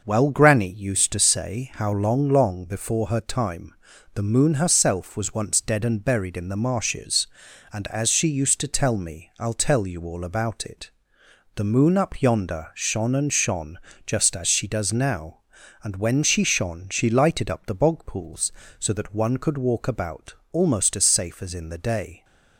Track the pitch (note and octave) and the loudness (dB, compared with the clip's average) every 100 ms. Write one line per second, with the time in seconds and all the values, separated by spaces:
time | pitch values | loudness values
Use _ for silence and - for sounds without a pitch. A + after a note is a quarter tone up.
0 | - G#2+ C#3+ C3+ D3 C3+ F#2 G#2+ G2 F#2+ | 2 2 4 8 8 8 4 -4 -4 0
1 | - G#2 - - E2+ G#2 C3 - G#2+ G#2 | 0 2 2 2 -4 -8 -10 -4 -2 2
2 | G#2 B2+ C#3+ C#3 A#2 F2+ F2 F#2+ - A2+ | 2 2 4 4 4 0 -8 -8 -4 -4
3 | G2+ A2+ - - G#2+ F2 - _ - - | 0 -2 -2 -2 -2 -4 -14 _ -20 -20
4 | - - G2+ A#2+ D3+ C#3 F3 - D3+ F#2+ | -10 -6 2 4 4 4 2 4 2 0
5 | - - G2 A2 G#2+ - - A2 A#2 A2 | -4 -8 -4 -4 -2 -2 0 0 0 0
6 | G#2 A#2+ F#2 F2+ F2 G2 B2 A#2+ - - | 0 0 -2 -6 -6 -4 -2 -2 -4 -6
7 | - - - - - - - G#2 F#2+ A2 | -2 -2 -2 -10 -20 -20 -12 -10 -6 -2
8 | A#2 - E3 C#3 C3+ - D3 - C3+ A2 | 0 2 0 0 0 0 0 0 2 0
9 | E2 D#2 - - A#2 A2+ - C#3 F#2 F2 | -4 -12 -18 -8 -6 -2 2 2 0 -6
10 | E2+ F2 F2 G#2+ A2+ - - - - _ | -8 -8 -4 -4 -4 -6 -14 -14 -20 _
11 | _ _ - _ _ - G#2 A#2+ D3+ G3 | _ _ -20 _ _ -4 2 4 4 4
12 | F#3+ - B2+ A2+ F2+ E2 D#2 - - A2 | 0 0 2 2 -2 -8 -10 -8 -4 -2
13 | A2+ C3+ D3 - - F2+ D#2 F2 - - | 0 0 0 0 0 -2 -6 -14 -20 -18
14 | - G#2+ - F#2 F2 - G2+ G#2+ G2+ A2+ | -4 0 0 0 -2 -2 0 -2 0 0
15 | C#3 F#2+ D#2+ - _ - - - A2 F#2 | 0 -2 -8 -18 _ -20 -20 -12 -10 -2
16 | A2+ C3+ D3+ - G3 - F#2 E2 G2 - | 2 2 2 2 0 0 -2 -6 -8 -2
17 | A#2 A#2 D#3 - A2+ E2 - F#2+ D3+ E3 | 2 4 4 2 -4 -6 -6 2 2 2
18 | - G2 E2 D#2 - - - - - G#2 | -8 -10 -10 -6 -6 -8 -20 -8 -4 -4
19 | - G#2 A2+ B2+ - C#3+ B2+ A#2 - A2+ | -4 -2 0 0 -2 0 0 0 -2 -4
20 | F2 D#2 - - _ D#3+ F3+ G#2+ - G2+ | -6 -8 -18 -20 _ 0 2 2 0 2
21 | - - F2 - F#2 F2+ E2 E2+ A2+ A2+ | 2 2 -2 -8 -10 -10 -10 -6 -4 -4
22 | D#2+ E2+ _ _ _ | -6 -14 _ _ _